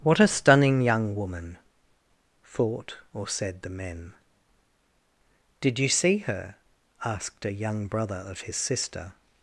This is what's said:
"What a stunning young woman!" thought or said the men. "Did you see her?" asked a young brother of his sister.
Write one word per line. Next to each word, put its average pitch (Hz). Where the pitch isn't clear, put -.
"What 156
a 214
stunning 139
young 113
woman!" 87
thought -
or 104
said 92
the 95
men. 87
"Did 127
you 135
see 190
her?" 95
asked -
a 104
young 107
brother 101
of 95
his -
sister. 92